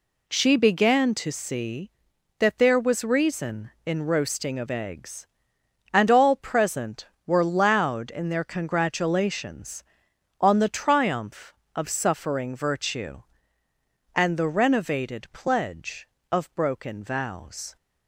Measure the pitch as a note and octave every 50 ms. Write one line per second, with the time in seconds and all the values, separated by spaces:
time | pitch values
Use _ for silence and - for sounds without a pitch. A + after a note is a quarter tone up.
0 | _ _ _ _ _ _ - - - B3+ C#4 B3+ A#3 A3 F#3 D#3+ G#3 A3 B3+ C#4
1 | C4+ B3 A3 - - D#3+ - - - - C3+ B2 A#2 A2+ A2+ C3+ F#3+ - _ _
2 | _ _ _ _ _ _ _ _ A3 G#3+ - - B3 B3+ B3+ B3+ A#3 B3 B3 -
3 | - A3 B3 C#4 D4+ D#4+ - - D3 A#2+ A2 G#2+ G#2 A#2 _ _ _ E3 E3 D#3+
4 | D3+ D3+ E3 D#3 D3 C3 - - - C#3+ C3 B2+ A#2+ B2 B2+ A#2 A2 G2 F2 D2+
5 | - - - - - _ _ _ _ _ _ _ _ _ _ _ _ _ - G3
6 | G#3+ G#3 A#3 B3+ C4+ C#4 C#4 _ - - - A#3 A3 G#3+ - C#3 A#2+ A2 A2+ -
7 | - _ _ _ _ - E3+ F3+ E3+ E3+ F3 F#3 G3 G#3 G#3+ G#3+ F3 C#3+ B2 A2+
8 | A#2+ - - - E3+ E3+ E3 E3 E3 - - F#3 E3+ D#3 - E3+ E3 D#3+ - -
9 | F3+ E3 E3+ F#3 G3 G3+ - - - G2+ E2 C2+ - - - - _ _ _ _
10 | _ _ _ _ _ _ _ _ - G3 G#3 G#3 G#3+ G#3 - - - - C#4+ C#4+
11 | C4 G3 C#3 A#2+ A2 G#2 - - - - _ _ _ _ _ D3+ D#3 - - -
12 | - G3 D#3 - - D#3+ C#3+ C3+ B2+ B2+ B2+ B2 D3 D3 C#3+ - - - - C3
13 | G2+ D#2 C2+ - - _ _ _ _ _ _ _ _ _ _ _ _ _ _ _
14 | _ _ _ - F3+ F3 E3+ D#3+ E3 D#3 D3+ F#3+ A#3 C4+ C4+ A#3 E3+ - D3+ C3+
15 | C3 A#2+ B2 A2+ - - - - - C4 C4 A#3 D3+ G2 E2 E2+ - - - -
16 | - _ _ _ _ _ E3 F3+ D#3+ _ _ - D#3+ C#3+ C3 _ - A#2+ G#2+ G#2
17 | G#2 - C3 C3+ C3+ A#2+ F#2+ F2 D#2+ D#2 - - - - - _ _ _ _ _
18 | _